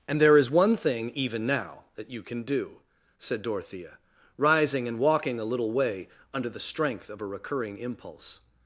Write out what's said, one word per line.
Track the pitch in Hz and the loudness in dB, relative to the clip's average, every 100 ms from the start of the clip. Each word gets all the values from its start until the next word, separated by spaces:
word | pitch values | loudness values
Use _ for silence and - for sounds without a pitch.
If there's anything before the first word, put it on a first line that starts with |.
| - | -2
"And | 143 | 4
there | 151 147 | 8 8
is | 123 | 8
one | 156 202 226 | 4 4 4
thing | 156 117 117 | 0 -2 -4
even | 139 127 110 | -4 -4 -2
now | 117 139 90 71 _ | -2 -2 -4 -14 _
that | - 110 | -16 -12
you | 120 | -12
can | - 120 | -8 -8
do," | 117 139 90 101 _ _ _ _ | -2 -4 -4 -12 _ _ _ _
said | - 117 | -6 -4
Dorothea, | 113 101 - 95 80 - _ _ _ - | -4 -6 -6 -14 -14 -20 _ _ _ 0
rising | 147 160 147 135 120 | 2 4 2 0 -4
and | 117 | 0
walking | 143 156 143 120 | 2 2 0 -4
a | |
little | 110 120 110 | -4 -2 -2
way | 120 127 95 85 _ _ | 0 -2 -4 -12 _ _
under | 135 120 | -6 -6
the | 110 | -6
strength | - - 151 101 - | -8 -2 -2 -4 -12
of | 104 | -10
a | 101 | -8
recurring | 98 - 139 107 101 | -8 -6 -6 -6 -6
impulse. | 120 113 92 78 - - _ _ | -8 -8 -14 -14 -14 -14 _ _